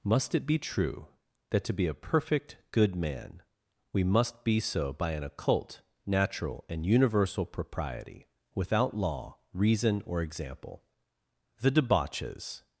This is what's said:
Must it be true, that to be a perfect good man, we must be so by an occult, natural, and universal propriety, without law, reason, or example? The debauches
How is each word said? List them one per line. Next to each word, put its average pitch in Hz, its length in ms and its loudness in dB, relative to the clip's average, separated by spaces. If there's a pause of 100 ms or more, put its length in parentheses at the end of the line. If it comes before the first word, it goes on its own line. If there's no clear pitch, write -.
Must 110 300 2
it 139 140 -2
be 156 100 2
true, - 500 -4 (440)
that 101 140 2
to - 80 -2
be 90 120 0
a 78 80 0
perfect - 640 -2 (140)
good 104 240 4
man, 82 480 -6 (500)
we 98 100 2
must 104 400 2
be 110 160 2
so 71 340 -2
by 82 180 -4
an 76 120 -4
occult, - 580 -2 (260)
natural, 95 600 0
and 82 200 -4
universal 104 580 4
propriety, 69 800 -8 (300)
without 107 420 0
law, 78 400 -4 (160)
reason, 107 540 2
or 87 160 -2
example? 73 580 -10 (760)
The 131 120 2
debauches 95 920 0 (160)